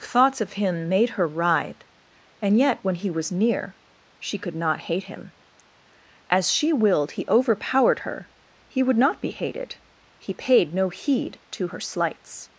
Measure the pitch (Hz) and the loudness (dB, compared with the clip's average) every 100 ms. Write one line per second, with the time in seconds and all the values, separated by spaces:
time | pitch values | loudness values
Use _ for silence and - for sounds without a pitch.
0 | - 247 262 254 180 - 202 170 165 190 | 2 4 4 4 -6 0 0 0 2 2
1 | 233 - 165 156 170 156 - - - _ | 2 2 0 2 2 2 0 -10 -20 _
2 | _ _ _ _ 202 214 277 - 190 175 | _ _ _ _ 2 4 4 2 -2 -2
3 | 196 160 160 180 233 156 - - _ _ | -2 -2 -2 0 2 0 -4 -14 _ _
4 | _ _ - 202 165 160 165 147 - 170 | _ _ -8 -6 -6 -2 0 -2 -2 -4
5 | - - - _ _ _ _ _ _ _ | -4 -14 -14 _ _ _ _ _ _ _
6 | _ _ _ 185 180 - 302 285 208 165 | _ _ _ 0 0 -2 0 2 2 0
7 | 147 - - 220 254 202 - 269 233 - | -2 -6 0 0 2 -2 0 2 2 0
8 | - - - _ _ _ _ 262 254 226 | -4 -10 -14 _ _ _ _ -2 2 2
9 | 269 415 - - 160 - - - _ _ | 2 0 -8 -4 -6 -6 -10 -12 _ _
10 | _ _ - 185 - 247 151 180 190 - | _ _ -10 -6 4 4 4 0 -2 -2
11 | - 254 - - _ - 180 - - 170 | 0 0 0 -10 _ -6 -6 -4 -6 -2
12 | 170 - - - - | -2 -2 -16 -16 -16